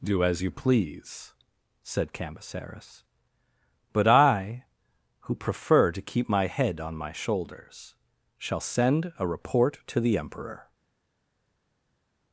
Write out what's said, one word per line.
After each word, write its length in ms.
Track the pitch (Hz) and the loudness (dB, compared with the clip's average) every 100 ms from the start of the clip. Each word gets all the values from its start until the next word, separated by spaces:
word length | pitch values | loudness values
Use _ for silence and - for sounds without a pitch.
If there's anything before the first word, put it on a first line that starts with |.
"Do 200 | 98 98 | 0 2
as 200 | 90 87 | 2 2
you 80 | 92 | -4
please," 840 | - 131 123 82 78 - - - _ _ _ _ _ | -2 2 2 2 -6 -16 -18 -18 _ _ _ _ _
said 300 | - - 82 | -6 -4 -4
Cambaceres; 920 | - 80 82 - 92 87 - - - _ _ _ _ _ _ _ _ _ | -6 -10 -10 -12 -12 -10 -14 -18 -20 _ _ _ _ _ _ _ _ _
"but 160 | 107 104 | 2 6
I, 560 | 123 143 104 95 123 _ _ _ _ _ _ | 8 6 4 -4 -10 _ _ _ _ _ _
who 140 | - - | -8 -4
prefer 560 | - - - 156 92 | -4 -6 4 6 6
to 100 | 87 | 0
keep 280 | - 120 120 | -4 -4 0
my 180 | 101 95 | 0 0
head 320 | - 123 82 | 0 -2 -2
on 160 | 80 78 | -6 -6
my 160 | 76 | -8
shoulders, 840 | - - 101 85 - - - - _ _ _ _ _ | -6 -2 -2 -4 -12 -18 -20 -20 _ _ _ _ _
shall 240 | - 85 | -6 -6
send 500 | - - 123 151 170 - | -2 2 2 2 -2 -4
a 80 | 92 | -4
report 520 | 82 - 123 131 - - | -4 0 2 2 0 -4
to 120 | 127 | 0
the 180 | 120 95 | 2 0
Emperor." 500 | 73 - 98 107 - _ _ _ _ _ _ _ _ _ _ _ _ _ _ _ _ | -2 -10 -12 -12 -18 _ _ _ _ _ _ _ _ _ _ _ _ _ _ _ _